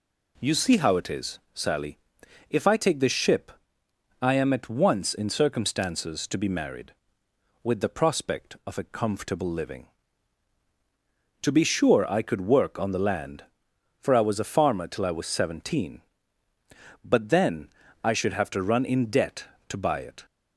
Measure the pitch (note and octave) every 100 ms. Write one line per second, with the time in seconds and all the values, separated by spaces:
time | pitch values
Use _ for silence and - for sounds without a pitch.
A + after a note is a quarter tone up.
0 | _ _ _ _ B2+ D#3 - A#3 C3+ F2+
1 | - C#2 B1 - _ - - D2+ D2 -
2 | _ _ - - _ D3+ G3 A3 G3+ C#3+
3 | C3 - - C#3+ - - _ _ _ _
4 | _ _ B2+ C3+ C3+ C3 - A2+ G3 A2
5 | E2 - G#2 - D3 B2 G#2 - F#2+ E2+
6 | E2 D#2+ - G2 G2 F2+ C#2+ B1+ A#1 _
7 | _ _ _ _ _ _ A2+ A2 G#2 -
8 | D#3+ C3+ - D#2 _ - - - F2+ -
9 | A2+ G2 - F2+ F2+ E2 D2+ C2 - _
10 | _ _ _ _ _ _ _ _ _ _
11 | _ _ _ _ - C#3 D#3+ - C4+ C#3
12 | - G#2 - G#2 F#2 C3+ F2+ - G2 F#2
13 | G2+ F2+ C#2 C#2+ - _ _ _ _ _
14 | - B2 G#2+ G2+ G#2+ - D3+ G2+ E2+ -
15 | F#2 E2 - - E2+ E2 - D#3+ D#2+ A#1+
16 | _ _ _ _ _ _ _ - - -
17 | G2+ A#2+ G#2+ E3 E3 D#2+ D2 _ - _
18 | A2+ A2+ G#2+ F#2+ G2+ G2+ F#2+ A#2+ C3 B2+
19 | A2+ C3 - - - _ _ G#2 F#2 D2+
20 | B1 - - _ _